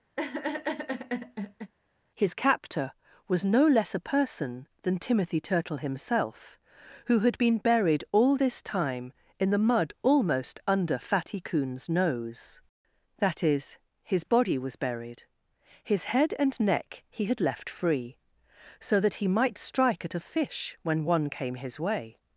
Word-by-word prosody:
His 195 -4 +1
captor 155 - +1 0.3
was 185 0 0
no 235 +10 +6
less 235 -11 +4
a 190 - -1
person 155 - -2
than 185 0 0
Timothy 180 -7 +1
Turtle 165 -2 -1
himself, 145 - -3 0.5
who 235 -3 +4
had 245 +3 +2
been 235 -2 +4
buried 210 -9 +3
all 250 +7 +5
this 265 -3 +1
time 130 -9 -3 0.3
in 190 - +3
the 205 +2 +3
mud 225 - +2
almost 220 - +2
under 185 -9 +1
Fatty 195 +3 -2
Coon's 135 -4 -3
nose. 130 -10 -2 0.6
That 190 -3 0
is, 145 -3 0 0.2
his 180 -3 0
body 235 - +3
was 130 -1 -6
buried. 120 -2 -5 0.6
His 200 -5 0
head 290 +6 +2
and 270 -2 +1
neck 195 -5 0
he 215 - -4
had 250 +5 -1
left - - -1
free, 140 -7 -2 0.6
so 205 -4 +3
that 210 0 +2
he 200 - -2
might 220 +4 +2
strike 255 -7 +2
at 170 - -6
a 175 - -2
fish 305 - -3
when 160 -2 0
one 160 -4 +1
came 125 -2 -5
his 130 +2 -7
way. 170 - -3
185 Hz, 140 wpm, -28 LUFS, 145-230 Hz, 0.6 s, no